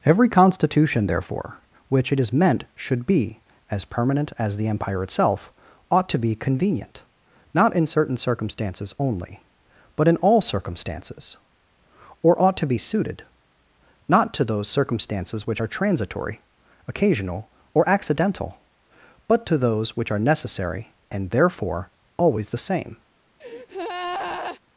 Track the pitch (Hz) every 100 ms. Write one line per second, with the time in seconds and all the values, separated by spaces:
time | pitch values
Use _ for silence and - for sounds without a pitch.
0 | 143 180 240 185 185 - 151 147 151 -
1 | 98 87 - - - - _ _ _ 135
2 | 127 135 113 127 185 117 - - - 123
3 | 120 190 101 - _ _ _ 101 - -
4 | 123 139 147 - 107 101 110 104 - 95
5 | 95 - 160 101 - _ - _ _ 185
6 | 185 - 113 107 - 131 208 131 - -
7 | _ _ _ _ _ 160 220 180 160 -
8 | 156 123 - 117 107 - 104 - 101 -
9 | 139 95 - - _ _ _ _ _ -
10 | 156 170 185 226 - 98 87 87 - 76
11 | - - - - _ _ _ _ _ _
12 | - - 165 - 185 185 147 117 - 214
13 | - 90 - _ _ _ _ _ _ _
14 | - 196 208 - 117 107 104 - 135 113
15 | - 101 90 110 104 110 113 - 202 160
16 | 101 98 - 110 _ _ _ _ - -
17 | 208 120 95 90 - _ _ 151 170 196
18 | - 143 190 180 - - _ _ _ _
19 | - _ - 226 226 156 123 110 110 -
20 | 113 104 120 156 - - 87 92 - _
21 | _ 101 95 - 175 - 95 85 98 _
22 | _ - 175 107 104 120 - 180 - 110
23 | _ _ _ _ 494 466 494 381 349 359
24 | 359 359 359 349 359 349 _